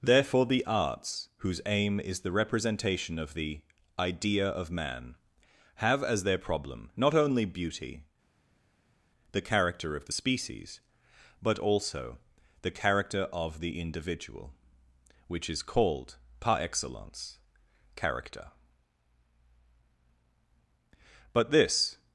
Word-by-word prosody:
Therefore 130 0 +6
the 130 0 +3
arts - - -1
whose 90 -3 -3
aim 105 0 +2
is 95 -2 -5
the 95 - -4
representation 105 -5 0
of 80 0 -7
the 75 -1 -5 0.4
Idea 100 +3 +1
of 90 -3 -4
man, 65 -8 -5 0.6
have 130 +1 +3
as 110 -7 +1
their 95 -3 +2
problem, 70 -7 -6
not 145 +6 +5
only 140 -8 +5
beauty, 85 -4 -7 1.3
the - - +1
character 90 -6 +1
of 70 - -9
the - - -8
species, 130 -1 -2 0.6
but 110 -1 +1
also 100 -13 0 0.4
the - - -2
character 100 -1 +1
of 80 -2 -5
the 85 0 -4
individual, 80 -4 -7 0.8
which 85 -1 -4
is 80 -2 -2
called, 65 0 +1 0.2
par - - +3
excellence, - - -5 0.6
character. - - -4 2.8
But - - +3
this - - +6
90 Hz, 110 wpm, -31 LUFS, 80-105 Hz, 2.8 s, Therefore